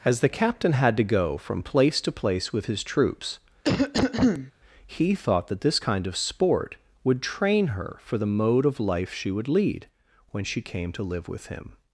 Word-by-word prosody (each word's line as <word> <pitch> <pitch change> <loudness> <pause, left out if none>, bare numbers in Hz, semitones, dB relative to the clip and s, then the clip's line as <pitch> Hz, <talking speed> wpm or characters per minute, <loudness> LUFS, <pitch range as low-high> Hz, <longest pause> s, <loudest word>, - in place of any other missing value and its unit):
As 125 -1 +2
the 140 - +5
Captain 225 - +1
had 125 -6 +4
to 120 - +5
go 100 - +1
from - - -6
place - - +3
to - - -2
place 90 0 -2
with - - -3
his - - -3
troops, - - -1 1.5
he 180 +5 0
thought 90 - 0
that 100 -2 -6
this 150 +2 +3
kind 95 -6 -2
of 95 - -6
sport - - +1 0.3
would 130 0 +2
train 200 +3 +2
her 95 -9 -7
for 120 - -3
the 105 - -2
mode 110 +6 +3
of 140 -2 +1
life 90 -5 -2
she 100 - -4
would 105 +5 -4
lead 190 +7 +1 0.5
when 100 -1 -5
she 120 - -3
came 85 -6 -7
to 105 - -7
live 90 -3 -6
with - - -10
him. - - -13
115 Hz, 190 wpm, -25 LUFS, 95-145 Hz, 1.5 s, the